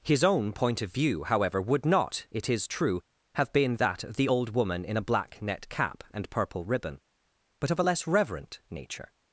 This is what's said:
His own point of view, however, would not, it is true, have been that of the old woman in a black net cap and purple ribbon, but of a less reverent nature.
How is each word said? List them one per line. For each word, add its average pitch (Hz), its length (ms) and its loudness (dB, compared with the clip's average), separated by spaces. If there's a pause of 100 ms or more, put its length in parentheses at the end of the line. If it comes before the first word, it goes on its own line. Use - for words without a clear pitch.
His 143 200 4
own 156 280 4
point 120 300 0
of 98 100 -4
view, 123 320 0
however, 98 380 2
would 127 240 0
not, 160 460 0
it - 180 -4
is 113 180 0
true, 98 340 0 (340)
have 139 180 -2
been 131 240 2
that 95 260 0
of 110 120 -10
the 135 120 2
old 123 280 2
woman 90 280 0
in 107 140 -2
a 110 40 0
black 107 400 -2
net 104 280 -6
cap - 340 -4 (100)
and 104 160 -8
purple 92 360 -4
ribbon, 87 340 -4 (600)
but - 120 -2
of 165 80 0
a 180 40 2
less 175 260 0
reverent 147 540 -2 (100)
nature. - 400 -10 (220)